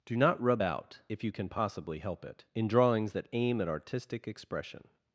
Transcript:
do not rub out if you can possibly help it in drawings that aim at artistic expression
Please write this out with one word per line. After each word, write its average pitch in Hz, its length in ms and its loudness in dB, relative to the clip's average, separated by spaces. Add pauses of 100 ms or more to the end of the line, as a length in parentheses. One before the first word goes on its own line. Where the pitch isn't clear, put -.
do 117 120 -2
not 143 240 4
rub 120 220 4
out - 480 -2
if 107 140 -6
you 110 100 -2
can 92 180 -6
possibly 82 500 -4
help 95 240 -6
it - 300 -16
in 110 140 0
drawings 113 460 4
that - 200 -4
aim 120 300 0
at 85 60 0
artistic 110 600 -6
expression - 600 -10 (260)